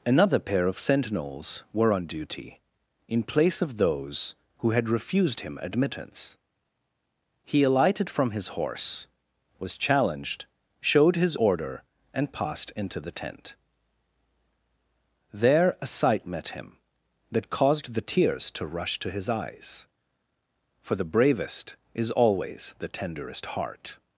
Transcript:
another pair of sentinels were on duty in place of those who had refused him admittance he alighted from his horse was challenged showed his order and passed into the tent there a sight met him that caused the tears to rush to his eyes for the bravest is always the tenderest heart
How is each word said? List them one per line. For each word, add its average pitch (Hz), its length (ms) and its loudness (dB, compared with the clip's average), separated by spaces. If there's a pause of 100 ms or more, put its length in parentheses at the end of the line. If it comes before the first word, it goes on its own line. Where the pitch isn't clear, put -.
another 147 360 4
pair 92 260 0
of 95 140 -2
sentinels 101 840 -2 (100)
were 110 200 4
on 90 140 -2
duty - 520 -10 (480)
in 117 140 0
place 160 400 2
of 135 160 -4
those 73 560 0 (260)
who 117 120 2
had 113 180 0
refused 131 520 0
him 73 200 -10
admittance - 760 -6 (1080)
he 147 160 4
alighted 143 480 4
from 127 220 0
his 101 180 -4 (100)
horse - 460 -4 (540)
was 95 180 -6
challenged 95 680 0 (340)
showed 151 360 6
his 170 200 0
order 82 500 2 (320)
and 139 160 0
passed - 460 -6
into 95 240 -4
the 73 100 -6
tent - 460 -10 (1800)
there 143 480 4
a 143 60 -4
sight 113 380 0
met 87 240 -6
him - 280 -14 (520)
that 110 220 -2
caused 139 440 2
the 113 60 0
tears 104 500 0
to - 160 -8
rush 85 340 -6
to 92 100 -6
his 95 180 -4
eyes - 600 -6 (920)
for - 140 -2
the 92 100 -2
bravest 107 680 2 (180)
is 113 160 -2
always 101 680 0
the 82 100 -6
tenderest 76 580 -8
heart - 520 -8 (180)